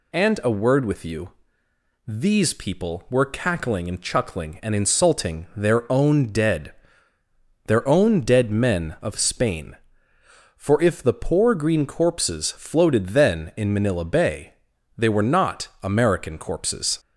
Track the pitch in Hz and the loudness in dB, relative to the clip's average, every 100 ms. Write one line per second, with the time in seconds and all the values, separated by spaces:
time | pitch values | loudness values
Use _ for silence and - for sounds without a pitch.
0 | _ 165 208 214 127 104 113 139 117 90 | _ 0 0 2 0 2 4 4 2 -4
1 | 82 80 104 _ _ _ _ _ _ _ | -6 -8 -10 _ _ _ _ _ _ _
2 | - 107 180 214 160 - - 90 87 85 | -12 -4 0 2 0 -2 -8 -6 -6 -8
3 | - 123 139 - 185 175 127 98 87 90 | -4 -2 0 -2 -6 -4 -2 -2 -4 -8
4 | - 131 - 92 78 - 110 104 101 - | -2 -2 -2 -8 -10 -8 -4 -2 0 2
5 | 175 156 - 80 85 104 104 117 - 131 | 2 2 -4 -8 -10 -4 0 0 2 2
6 | 147 151 120 104 110 82 71 - _ _ | 4 2 0 0 0 0 -6 -20 _ _
7 | _ _ _ _ _ _ - 107 135 165 | _ _ _ _ _ _ 0 0 4 4
8 | 220 202 113 123 117 104 123 92 80 - | 4 2 4 2 4 2 2 0 -2 -8
9 | 110 - - - 120 80 71 - _ _ | -10 -4 -4 -2 -2 -2 -10 -20 _ _
10 | _ _ _ - _ _ - 147 170 - | _ _ _ -20 _ _ 0 4 4 2
11 | 127 - - 170 240 196 151 156 143 - | -2 0 0 2 2 2 0 0 -2 0
12 | 170 170 - 80 - - - 151 170 120 | 0 0 -6 -4 -8 -10 -2 2 4 2
13 | 92 117 139 82 78 - 104 101 101 87 | 0 2 2 2 -8 -4 -2 0 0 -2
14 | 82 156 151 76 - _ _ _ _ - | -2 0 0 -4 -14 _ _ _ _ -2
15 | 110 104 107 175 139 - - _ 95 104 | 2 2 2 2 0 -4 -14 _ -2 2
16 | 120 87 - 78 - 85 - - - - | 2 0 -4 -10 -8 -6 -6 -6 -6 -6
17 | _ | _